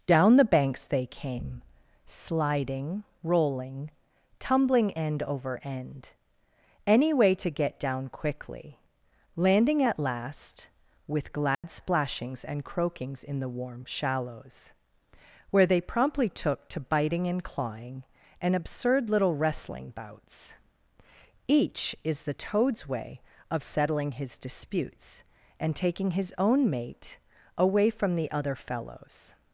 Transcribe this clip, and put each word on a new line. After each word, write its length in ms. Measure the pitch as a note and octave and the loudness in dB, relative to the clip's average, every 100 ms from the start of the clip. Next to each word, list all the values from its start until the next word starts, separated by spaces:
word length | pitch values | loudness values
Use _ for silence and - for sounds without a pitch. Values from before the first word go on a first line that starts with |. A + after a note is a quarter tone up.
| - | 6
Down 300 | D#3+ G3 B3+ | 6 8 8
the 80 | |
banks 420 | B3+ D#3 C#3 C3+ - | 8 4 4 -2 -2
they 180 | C#3 | -2
came, 560 | B2+ - C#3 B2 C3+ B2 - _ _ _ | -2 -8 -8 -6 -8 -10 -16 _ _ _
sliding, 960 | - - - E3 D3 D3 C#3 C3+ C#3+ G3+ - _ | -8 -6 -2 0 0 0 -2 -4 -4 -6 -8 _
rolling, 680 | E3 F3 D3+ C3 C3 C3+ D3+ _ _ _ _ _ | 0 2 2 0 -6 -10 -10 _ _ _ _ _
tumbling 520 | - C4 C4 B3+ G#3+ | 2 4 6 4 2
end 280 | - D#3 D3+ | 0 -2 -2
over 360 | D3 C#3 C3 B2+ | -2 -4 -4 -6
end, 460 | C#3 C3 C3 C3+ - _ _ _ _ _ _ _ - | -6 -8 -10 -14 -18 _ _ _ _ _ _ _ 4
any 260 | A3+ D#4 | 6 6
way 220 | C#4+ G3+ | 6 6
to 160 | F#3 F3+ | 4 -2
get 280 | D3 C#3+ - | 0 -2 -2
down 280 | C#3 C3 C3+ | -4 -2 -6
quickly, 720 | - D3+ - - B2 D3 - _ _ _ _ _ | -4 -4 -4 -12 -14 -14 -20 _ _ _ _ _
landing 480 | - F#3 G3 A#3+ D4+ | 0 4 6 4 4
at 180 | B3+ - | 2 2
last 680 | C#3 A#2+ B2 D3 - - - _ _ _ - | -2 -2 -6 -8 -10 -10 -16 _ _ _ -4
with 280 | D3 - | -4 -2
glad 360 | D3 D3 C3+ E3+ | -2 0 -2 -4
splashings 760 | - - E3+ C#3 - B2+ B2+ | -8 0 0 0 -4 -8 -8
and 200 | - D3 | -6 -8
croakings 580 | - - E3+ - C3 C3+ | -4 -2 -2 -2 -8 -8
in 180 | - C#3 | -6 -4
the 80 | C3 | -4
warm 360 | B2 B2+ A#2+ B2+ | -6 -8 -10 -10
shallows, 880 | - C#3 C3 B2 A#2 C3 - - _ _ _ _ - - - - | -4 -2 -2 -4 -10 -14 -14 -14 _ _ _ _ -20 -20 -20 0
where 160 | G3 F3+ | 4 6
they 160 | F3+ | 4
promptly 480 | - A#3 C#4+ - A3 | 2 0 0 2 0
took 400 | - D#3+ C3+ _ | 0 -2 -2 _
to 100 | D#3 | -10
biting 460 | C3 D3+ D3+ E3+ F3+ | -2 0 2 0 0
and 180 | F3+ | -2
clawing 600 | - - A#2+ G#2+ B2 C3 - _ _ - | -4 -6 -6 -6 -12 -14 -16 _ _ -4
and 160 | F3+ F3+ | -2 0
absurd 540 | E3 - B3 C4 A3+ | -2 -2 2 2 2
little 260 | G#3 F#3+ D3 | 2 2 2
wrestling 560 | D#3 D3 - B2+ C3 | 0 -2 -6 -10 -12
bouts; 600 | A2+ G#2+ G#2+ - - - - _ _ _ _ _ - - _ - | -12 -14 -16 -10 -8 -8 -12 _ _ _ _ _ -20 -20 _ 2
each 480 | D4 G3 - - - | 4 4 0 -4 -4
is 180 | D#3 D3 | -4 -4
the 120 | - | -4
toad's 540 | C#3+ - G#3 C4 A3 C#3+ | -6 -2 2 2 0 -6
way 320 | B2 A#2 C3 - - _ | -6 -6 -14 -20 -20 _
of 120 | D#3+ | -4
settling 500 | - - D3 D3+ C#3+ | 0 0 2 0 -2
his 260 | A#2+ C3+ - | -4 -8 -6
disputes 840 | C3 - - F#3+ C3 - - - _ _ _ _ | -8 -8 -4 -4 -4 -6 -8 -8 _ _ _ _
and 160 | D#3 D#3 | -4 0
taking 360 | F3+ F3 F#3+ | -2 0 -2
his 220 | F3 F#3 - | 0 -4 0
own 320 | G3 C4+ B3 | 2 4 2
mate 480 | C3 A#2+ - - - _ _ - - | 0 -4 -10 -12 -14 _ _ -12 0
away 320 | F#3 G3+ G#3+ | 2 4 2
from 260 | - F#3+ E3+ | 2 0 0
the 160 | D#3 | 0
other 240 | D3 C#3+ C3 | -2 -4 -6
fellows. 800 | - B2 A#2 A#2 - - - - _ | -6 -6 -6 -14 -14 -12 -12 -16 _